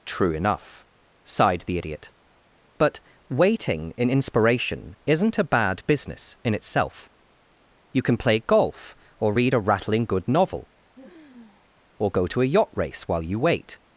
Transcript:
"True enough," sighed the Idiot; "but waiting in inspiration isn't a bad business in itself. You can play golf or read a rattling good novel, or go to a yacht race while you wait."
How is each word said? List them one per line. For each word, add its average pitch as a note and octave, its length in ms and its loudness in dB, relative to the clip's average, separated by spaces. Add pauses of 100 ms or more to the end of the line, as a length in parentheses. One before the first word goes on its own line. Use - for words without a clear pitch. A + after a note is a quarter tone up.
"True F2+ 280 0
enough," F2+ 520 -4 (380)
sighed F#2 380 2
the F2+ 160 -4
Idiot; D#2+ 360 -8 (680)
"but D3+ 220 0 (300)
waiting C3 680 0
in B2 120 0
inspiration A#2+ 880 0 (100)
isn't E3+ 320 2
a G#3 60 0
bad G#2+ 420 0
business - 580 -2
in A2+ 100 0
itself. - 560 -4 (840)
You C3 100 0
can A#2+ 160 0
play A2+ 220 2
golf - 560 0 (220)
or G#2 160 0
read B2 240 2
a B2+ 60 2
rattling G#2 460 0
good F#2+ 220 -2
novel, D#3 420 0 (1300)
or G2+ 120 0
go F2+ 160 0
to B2 140 -4
a B2+ 60 2
yacht F#3 280 2
race E2 340 -4
while E2+ 140 -2
you F#2 160 -4
wait." C#3+ 400 -2 (180)